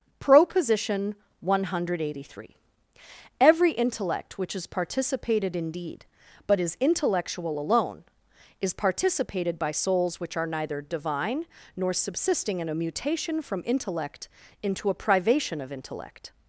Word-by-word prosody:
PROPOSITION 230 - +5 0.2
one 195 +2 +1
hundred 175 -1 -3
eighty 150 -2 -5
three. - - -16 0.8
Every 325 +6 +8
intellect 230 - -2
which 190 0 -4
is 185 -3 -6
participated 220 - -1
indeed, 170 0 -6 0.4
but 205 -1 +4
is 170 -1 -2
intellectual 185 - 0
alone, 220 +12 +1 0.6
is 190 -2 -1
participated 190 - 0
by 155 -2 -2
souls 180 +2 0
which 170 -1 -7
are 165 0 -1
neither 155 -2 -4
divine, 160 - -3 0.3
nor 185 0 -1
subsisting 200 - 0
in 165 - -4
a 155 - -3
mutation 305 - -2
from 195 - -5
intellect 190 - -3 0.3
into 200 0 -1
a - - +1
privation 195 - +2
of 130 +1 -10
intellect. 130 -2 -11
185 Hz, 125 wpm, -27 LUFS, 165-240 Hz, 0.8 s, Every